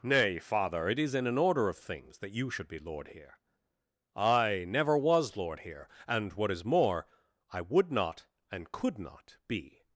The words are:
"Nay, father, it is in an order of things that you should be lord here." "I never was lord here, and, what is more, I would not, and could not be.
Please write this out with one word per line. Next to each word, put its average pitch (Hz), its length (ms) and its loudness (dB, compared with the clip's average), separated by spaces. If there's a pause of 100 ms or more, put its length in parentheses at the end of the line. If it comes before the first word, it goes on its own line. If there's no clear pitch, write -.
"Nay, 113 360 2
father, 90 500 0
it 110 80 0
is 147 160 -2
in 127 140 0
an 120 100 0
order 147 320 2
of - 80 -6
things - 420 -12
that 101 120 -10
you 120 180 -4
should 95 180 -6
be 82 120 -10
lord 76 300 -10
here." 71 300 -20 (760)
"I 107 520 4
never 147 300 2
was 147 400 2
lord 82 240 -4
here, 78 260 -14 (200)
and, 107 260 -2
what 101 180 0
is 85 140 -4
more, 113 420 2 (440)
I 90 100 -6
would 160 300 0
not, 95 360 -2 (240)
and 90 200 -10
could 214 260 -4
not - 400 -14 (100)
be. 85 340 -8 (140)